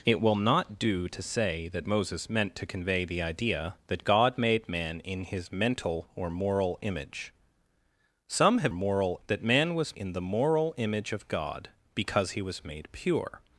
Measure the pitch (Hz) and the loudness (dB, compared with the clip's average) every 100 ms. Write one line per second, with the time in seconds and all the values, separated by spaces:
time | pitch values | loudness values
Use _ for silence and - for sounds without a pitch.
0 | - 101 110 104 107 156 - 107 117 92 | 4 4 4 4 4 4 0 -2 0 0
1 | 87 - - - 104 82 82 90 78 107 | -2 -6 -4 0 0 -2 -4 -6 0 0
2 | 92 85 - 113 101 - 95 98 90 92 | 0 -6 -2 0 0 -4 -8 -4 0 0
3 | 85 87 82 80 117 80 82 - - 92 | 0 -2 -2 -2 -2 0 -4 -8 -6 -4
4 | - 104 123 127 117 110 - 87 82 82 | 4 6 6 4 2 2 0 -4 -2 -6
5 | 92 95 92 95 87 92 113 123 - 82 | -6 -8 -4 -6 -6 -2 0 0 -2 -4
6 | - - 90 85 98 98 92 85 107 85 | -6 -6 -6 -2 0 2 0 -2 -4 -6
7 | 67 - - _ _ _ _ _ _ _ | -8 -10 -12 _ _ _ _ _ _ _
8 | _ _ _ - 175 247 143 87 98 98 | _ _ _ 4 4 6 0 0 0 2
9 | 95 87 - 104 113 127 165 165 151 - | 2 0 -2 -2 4 4 4 0 -4 -4
10 | 95 90 90 104 147 156 160 - 110 107 | -6 -4 -2 0 2 2 0 -2 -2 -2
11 | 104 107 - 98 73 - - _ _ - | -2 -8 -4 -4 -4 -6 -12 _ _ -4
12 | 104 107 92 - 92 - - 76 - - | 0 2 0 -2 -6 -6 -10 -12 -12 -6
13 | 185 147 - - _ | 0 0 -2 -10 _